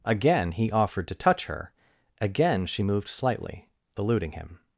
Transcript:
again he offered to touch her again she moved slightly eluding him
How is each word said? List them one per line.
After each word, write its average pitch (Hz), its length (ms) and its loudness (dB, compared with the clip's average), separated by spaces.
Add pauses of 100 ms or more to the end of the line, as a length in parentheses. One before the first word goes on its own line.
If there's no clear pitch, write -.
again 110 480 2
he 107 180 0
offered 101 380 0
to 95 60 -8
touch - 300 2
her - 280 -10 (460)
again 107 460 2
she - 180 -2
moved 101 260 0
slightly - 640 -6 (280)
eluding 101 360 0
him 78 300 -16 (180)